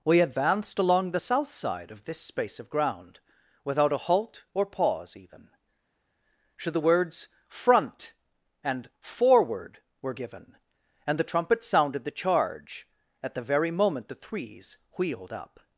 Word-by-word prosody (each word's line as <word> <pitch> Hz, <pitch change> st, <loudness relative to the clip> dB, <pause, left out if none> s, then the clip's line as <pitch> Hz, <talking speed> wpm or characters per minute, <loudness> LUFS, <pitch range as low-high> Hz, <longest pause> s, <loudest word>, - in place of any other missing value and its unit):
We 165 Hz, +2 st, +6 dB
advanced 175 Hz, +7 st, +2 dB
along 180 Hz, -1 st, +3 dB
the 180 Hz, -, 0 dB
south 255 Hz, -, +3 dB
side 90 Hz, -, -3 dB
of 105 Hz, -1 st, -18 dB
this 160 Hz, 0 st, +2 dB
space -, -, -1 dB
of -, -, -14 dB
ground, 95 Hz, -13 st, -3 dB, 0.5 s
without 145 Hz, +1 st, +2 dB
a 145 Hz, -, +1 dB
halt 185 Hz, +9 st, -1 dB
or 200 Hz, +1 st, +1 dB
pause 185 Hz, -, -2 dB
even; 95 Hz, -2 st, -23 dB, 1.1 s
should 170 Hz, -, -5 dB
the 165 Hz, -, +1 dB
words" 170 Hz, +1 st, +2 dB, 0.2 s
Front!" -, -, +2 dB, 0.5 s
and" 130 Hz, -4 st, -4 dB
Forward!" 250 Hz, +1 st, +3 dB, 0.2 s
were -, -, -5 dB
given, -, -, -12 dB, 0.5 s
and 150 Hz, +2 st, -1 dB
the -, -, +3 dB
trumpet 170 Hz, +9 st, +1 dB
sounded 140 Hz, -, +3 dB
the 150 Hz, -, -4 dB
charge, 185 Hz, +4 st, -1 dB, 0.3 s
at -, -, -7 dB
the 125 Hz, -, -5 dB
very 145 Hz, +6 st, +1 dB
moment 200 Hz, +4 st, 0 dB
the -, -, -11 dB
threes 425 Hz, -, -7 dB, 0.2 s
wheeled 130 Hz, -, -4 dB
up. -, -, -12 dB
165 Hz, 150 wpm, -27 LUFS, 140-185 Hz, 1.1 s, We